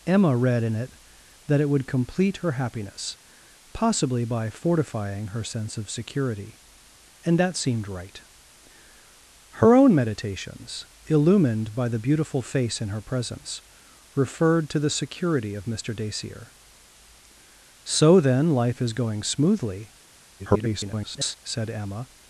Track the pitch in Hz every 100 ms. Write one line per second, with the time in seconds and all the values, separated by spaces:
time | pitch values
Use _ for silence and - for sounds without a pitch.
0 | - 196 175 123 127 120 113 110 127 -
1 | - - - - - 143 147 143 127 131
2 | 123 - 196 - 175 127 123 117 98 -
3 | - - - - - - - - 226 208
4 | 139 123 117 120 110 - 170 170 - 113
5 | 101 101 107 113 110 117 107 - 104 -
6 | 113 143 135 101 98 - - - - -
7 | - - 165 170 180 156 139 117 98 92
8 | 95 - - - - - - - - -
9 | - - - - - - 226 254 277 160
10 | 113 104 107 95 - - 117 - - -
11 | - 151 151 208 139 110 110 110 120 117
12 | 120 156 156 139 - 139 120 - 107 107
13 | - 127 117 113 - - - - - -
14 | - - 131 - 165 165 156 156 147 -
15 | 143 - 175 151 107 101 98 113 - 107
16 | 107 - 107 - 113 - - - - -
17 | - - - - - - - - - -
18 | 151 190 135 127 165 131 120 120 120 113
19 | 117 107 - - 156 214 110 95 107 -
20 | - - - - 98 104 113 104 98 107
21 | 104 - - - - - 110 110 101 101
22 | 127 -